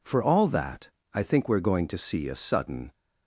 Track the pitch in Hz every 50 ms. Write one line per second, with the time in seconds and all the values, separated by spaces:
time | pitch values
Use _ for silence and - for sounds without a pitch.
0 | _ - - 127 95 135 165 202 214 156 - 78 67 67 - - - - _ _
1 | _ _ - 107 101 - - 143 - - 110 98 87 104 95 90 85 - - 87
2 | - - - 82 73 65 67 - - - - - 67 - 69 64 62 67 _ _
3 | _ _ _ _ _